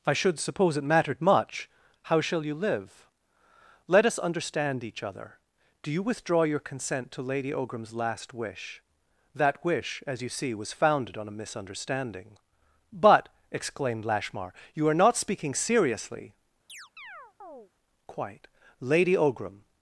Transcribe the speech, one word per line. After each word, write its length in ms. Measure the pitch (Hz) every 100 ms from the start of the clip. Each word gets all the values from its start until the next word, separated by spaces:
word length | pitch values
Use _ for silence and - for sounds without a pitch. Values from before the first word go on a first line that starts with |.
"I 80 | -
should 260 | 143 185 147
suppose 380 | - 143 185 147
it 60 |
mattered 380 | 139 160 151 127
much. 480 | 170 156 104 - - _ _ _
How 180 | - 160
shall 220 | 156 170
you 120 | 151
live?" 500 | 147 208 117 95 - _ _ _ _ _ _ - _ -
"Let 200 | 185 233
us 100 | -
understand 680 | 175 165 - 160 147 131
each 200 | 117 -
other. 340 | 107 104 110 - _ _ _ _
Do 80 | 151
you 100 | 156
withdraw 400 | 202 220 - 170
your 180 | 156 147
consent 520 | - 135 - 143 123
to 100 | -
Lady 300 | 127 139 135
Ogram's 420 | 139 127 120 110
last 400 | 113 117 110 -
wish?" 480 | 117 110 92 - - _ _ _ _ _
"That 280 | - 143 -
wish, 400 | 175 147 - - -
as 160 | 127
you 60 | 123
see, 260 | - 139
was 180 | 104 107
founded 460 | - 156 147 107 110
on 80 | 107
a 100 | 104
misunderstanding." 1040 | 107 117 98 98 - 135 127 92 101 - _ _ _ _ _
"But," 380 | 190 208 151 - _ _
exclaimed 520 | 135 - - 135 110
Lashmar, 520 | 107 107 - 107 90 - -
"you 140 | - 151
are 80 |
not 220 | 156 208 -
speaking 360 | - 196 151
seriously?" 800 | 131 - 233 151 101 - 117 107 _ _ _ _ - - 1077 1017 679 480 381 370 277 202 _ _ _ -
"Quite. 400 | - 113 101 - _ - _
Lady 340 | 127 160 180
Ogram 480 | 180 147 117 98 101 _ _